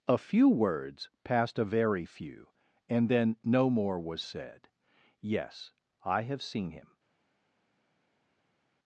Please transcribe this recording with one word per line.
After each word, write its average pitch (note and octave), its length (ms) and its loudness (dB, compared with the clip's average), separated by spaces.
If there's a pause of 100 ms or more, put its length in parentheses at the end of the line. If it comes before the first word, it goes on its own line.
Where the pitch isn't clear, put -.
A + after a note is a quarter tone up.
A B2 100 4
few B3+ 320 4
words E2 600 0 (140)
passed A#2+ 360 0
a A2+ 60 2
very G#2 400 0
few, - 440 -16 (400)
and A#2 200 2
then A#2 360 2
no C3 240 2
more G2+ 320 0
was E2 220 -8
said. - 480 -14 (500)
"Yes; G#2 520 -6 (320)
I F#2+ 180 0
have C3 200 -8
seen F#2+ 280 -6
him. C#2 240 -20 (1900)